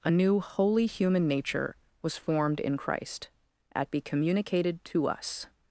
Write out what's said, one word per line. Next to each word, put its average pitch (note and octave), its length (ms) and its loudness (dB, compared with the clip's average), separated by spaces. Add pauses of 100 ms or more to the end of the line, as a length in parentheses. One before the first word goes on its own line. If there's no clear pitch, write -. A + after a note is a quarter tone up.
A E3 80 2
new F#3 300 4
holy G#3+ 480 2
human F#3 400 2
nature C#3 480 -2 (280)
was E3 140 -4
formed D3+ 440 0
in C#3 160 -2
Christ, - 540 -6 (440)
at C#3 160 -2
be D3 100 -2
communicated F3 840 0
to D#3 220 0
us. - 400 -6 (240)